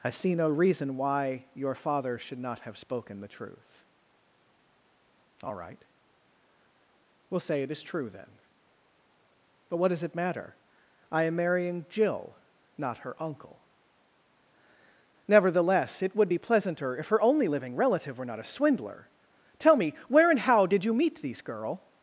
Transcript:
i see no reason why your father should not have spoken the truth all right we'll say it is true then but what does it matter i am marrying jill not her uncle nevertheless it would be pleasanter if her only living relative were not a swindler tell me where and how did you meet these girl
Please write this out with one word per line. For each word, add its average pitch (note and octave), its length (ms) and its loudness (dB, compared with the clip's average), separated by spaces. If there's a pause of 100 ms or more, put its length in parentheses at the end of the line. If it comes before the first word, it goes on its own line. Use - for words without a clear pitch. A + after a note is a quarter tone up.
i B2 60 -2
see F#3 260 -2
no E3 120 0
reason D3+ 500 2
why C3+ 560 -2
your C3+ 220 -4
father C3 420 -4
should B2 220 -12
not B2 200 -8
have A2 180 -16
spoken G#2+ 440 -10
the G2+ 60 -14
truth - 580 -18 (1600)
all - 100 -8
right F2+ 320 -14 (1400)
we'll F#3 100 -2
say D3+ 220 -2
it C3+ 100 -6
is D3+ 100 -10
true C#3 280 -8
then - 300 -20 (1300)
but E3+ 80 -4
what F#3 120 2
does E3+ 140 -2
it E3 120 -8
matter E3+ 420 -6 (540)
i D#3+ 120 0
am E3 120 0
marrying F3 520 -2
jill G3+ 500 -2 (400)
not B2+ 220 -6
her - 220 -12
uncle - 460 -12 (1600)
nevertheless F3+ 760 4
it F#3+ 140 -2
would G#3 160 2
be F3 100 0
pleasanter E3+ 580 0
if D3 120 -8
her G#3+ 140 4
only B3+ 260 4
living C3 300 -4
relative E3+ 420 0
were B2+ 80 -6
not A2 140 -8
a A2 40 -12
swindler D3+ 680 -2 (480)
tell D#4 180 6
me E3+ 180 0 (140)
where D#4+ 220 8
and C#4 100 4
how G#3 260 6
did F#3 180 2
you A3 100 0
meet D4 280 -2
these A#2+ 200 -8
girl A#2 500 -8 (100)